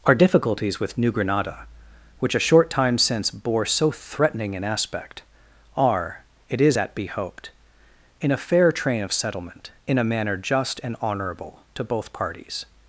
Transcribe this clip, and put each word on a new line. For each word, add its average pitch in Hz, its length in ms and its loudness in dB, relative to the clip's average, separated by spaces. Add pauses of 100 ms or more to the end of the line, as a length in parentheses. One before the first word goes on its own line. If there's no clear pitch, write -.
Our 135 100 6
difficulties 117 640 2
with - 180 -4
New 117 140 2
Granada, 98 560 -2 (500)
which 127 160 -2
a 120 60 0
short 160 320 6
time 123 260 2
since 113 320 0
bore 110 380 -2
so 156 240 2
threatening 110 640 -2
an 92 80 -6
aspect, - 580 -6 (560)
are, 95 480 0 (240)
it 123 100 -4
is 139 160 6
at 104 200 -2
be 101 120 -6
hoped, - 440 -8 (720)
in 139 100 2
a 123 60 0
fair 175 340 4
train 123 300 -2
of 95 100 -4
settlement 98 600 -6 (140)
in 135 120 2
a 120 60 2
manner 110 340 0
just 131 440 -2
and 117 200 -6
honorable 95 580 -6 (140)
to 123 100 -6
both 110 300 -4
parties. - 500 -8 (240)